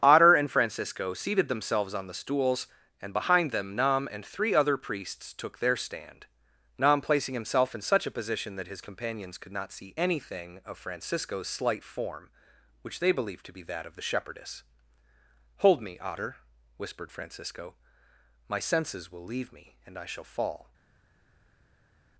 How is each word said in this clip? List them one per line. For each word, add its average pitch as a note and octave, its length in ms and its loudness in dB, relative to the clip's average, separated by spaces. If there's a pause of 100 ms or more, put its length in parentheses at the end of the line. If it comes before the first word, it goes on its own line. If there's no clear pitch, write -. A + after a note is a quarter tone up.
Otter D#3+ 300 12
and D3 160 4
Francisco G#2+ 640 0
seated F#3+ 340 0
themselves G#2+ 460 0
on G2 140 -4
the F#2 60 -10
stools, C3 520 0 (360)
and G2+ 120 -8
behind E3+ 380 4
them G2 240 -4
Nam C3+ 360 2
and G#2 140 -10
three G#3 300 -2
other C#3+ 200 6
priests - 580 -8
took - 260 -10
their B2 160 2
stand, D#2 500 -10 (520)
Nam C#3+ 240 4
placing C#3 340 0
himself B2 400 2
in G#2+ 60 -8
such - 260 2
a C3+ 40 -4
position G#2+ 440 -4
that F#2 120 -6
his F#2+ 140 -10
companions G#2 560 -8
could - 140 -14
not G2 200 -6
see F#2+ 260 -14
anything F#2+ 680 -4
of G#2 140 -10
Francisco's F#2 720 -6
slight A#2 340 -2
form, F2+ 460 -8 (520)
which - 180 -10
they F3+ 120 4
believed A2 340 -2
to E2+ 80 -14
be F2 100 -14
that E2+ 220 -6
of E2 100 -14
the - 60 -12
Shepherdess. - 600 -4 (920)
"Hold F3+ 240 6
me, F#2 180 -10
Otter," G2 380 -6 (400)
whispered F2+ 340 -8
Francisco. E2+ 640 -10 (720)
"My G#2 120 0
senses D3+ 520 -2
will F2 140 -12
leave A#2+ 260 -6
me, - 340 -20
and F#2 120 -14
I F2 80 -10
shall - 180 -10
fall." F#2 440 -4 (1500)